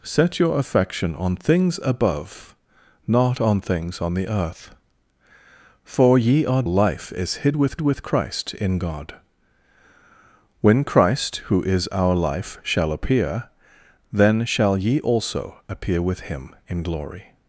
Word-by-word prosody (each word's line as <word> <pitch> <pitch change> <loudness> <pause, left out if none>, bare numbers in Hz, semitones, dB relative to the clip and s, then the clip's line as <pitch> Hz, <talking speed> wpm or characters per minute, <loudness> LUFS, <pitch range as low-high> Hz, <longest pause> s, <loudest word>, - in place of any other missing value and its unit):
Set 165 +4 +1
your 170 -3 +3
affection 95 - -1
on 90 +2 -2
things 170 - +2
above, 105 - -2 0.5
not 125 +2 +2
on 105 -3 +2
things 90 -2 -4
on 85 +1 -2
the 95 0 -2
earth. 90 -5 -5 1.1
For 130 -1 +5
ye 130 +6 +3
are 130 +1 +1
life 95 -1 0
is 90 -1 -3
hid 145 +1 0
with 140 -4 0
with 140 -4 0
Christ - - -3
in 95 -4 -2
God. 80 -4 -7 1.5
When 110 +7 +5
Christ, 140 -1 +3
who 95 -5 +1
is 95 -1 0
our 90 -2 +1
life, 80 -5 -3
shall 80 -1 0
appear, 120 +6 -1 0.6
then 105 +3 +4
shall 105 -4 +2
ye 115 +10 +1
also 115 -5 -2
appear 85 -1 -3
with 90 +1 -2
him 70 -5 -11
in 85 -1 -5
glory. 80 -4 -8
100 Hz, 135 wpm, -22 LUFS, 90-125 Hz, 1.5 s, For